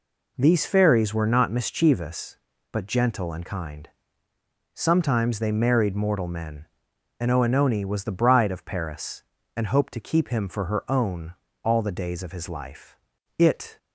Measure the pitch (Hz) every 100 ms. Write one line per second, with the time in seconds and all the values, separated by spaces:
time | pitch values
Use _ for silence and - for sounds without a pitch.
0 | _ _ _ - 139 175 - 190 185 117
1 | 107 107 110 123 104 117 - - 160 104
2 | 78 - - - _ _ _ 110 101 123
3 | 120 - 87 80 87 98 80 73 - _
4 | _ _ _ _ _ _ _ - - 180
5 | 156 120 117 107 110 107 117 120 107 98
6 | 104 98 87 85 80 76 76 _ _ _
7 | _ _ 120 127 120 131 143 107 98 101
8 | 113 92 120 127 107 92 - 92 80 76
9 | - - _ _ _ - 107 135 - 113
10 | - 165 156 117 98 - 87 104 - 135
11 | 107 87 82 - _ _ 110 117 104 90
12 | 87 87 87 92 85 78 69 71 - _
13 | _ _ _ - 165 - - - _